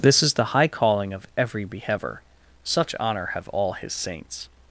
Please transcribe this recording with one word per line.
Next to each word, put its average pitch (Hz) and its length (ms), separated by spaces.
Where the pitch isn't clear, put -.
This 139 220
is 147 100
the 117 120
high 143 220
calling 104 460
of 95 140
every 113 260
behever.'' 98 600
Such - 360
honor 104 360
have 95 140
all 95 240
His - 200
saints." - 540